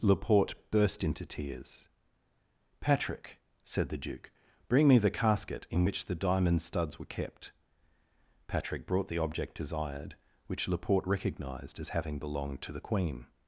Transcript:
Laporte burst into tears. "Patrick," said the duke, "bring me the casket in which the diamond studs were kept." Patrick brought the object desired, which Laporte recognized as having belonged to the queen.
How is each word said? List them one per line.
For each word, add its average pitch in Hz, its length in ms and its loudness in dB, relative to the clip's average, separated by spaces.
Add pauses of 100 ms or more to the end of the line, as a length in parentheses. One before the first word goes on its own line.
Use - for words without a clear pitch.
Laporte 98 520 4 (160)
burst 104 320 4
into 85 240 -2
tears. 67 600 -8 (920)
"Patrick," - 600 -2 (240)
said 80 260 0
the 76 100 -4
duke, 69 320 -10 (360)
"bring 147 200 6
me 135 100 10
the 101 140 4
casket - 580 0
in 87 160 2
which 95 220 0
the 92 100 -4
diamond 90 480 2
studs - 380 -2
were - 180 -10
kept." - 320 -8 (960)
Patrick 76 400 -4
brought 95 220 0
the 85 100 -4
object 80 380 -4
desired, 76 580 -4 (320)
which - 220 -4
Laporte 92 360 0
recognized 71 760 -4
as 78 80 -2
having 78 320 -2
belonged 71 420 -4
to - 80 -8
the 73 100 -8
queen. 78 460 -2 (220)